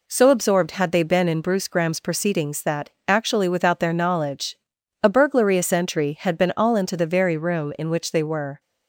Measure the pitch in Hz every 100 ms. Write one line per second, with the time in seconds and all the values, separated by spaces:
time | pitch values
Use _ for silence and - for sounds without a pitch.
0 | _ - 254 254 - 190 165 - 175 175
1 | 160 180 180 160 170 190 - 180 165 160
2 | - 165 202 185 147 147 - 147 - _
3 | - 202 - 220 180 175 180 175 170 170
4 | 175 175 147 139 - - _ _ _ _
5 | 214 254 285 269 202 185 175 175 175 165
6 | 143 151 196 165 180 - 220 226 185 170
7 | 165 180 185 156 170 170 147 - 160 165
8 | - 165 156 156 143 143 _ _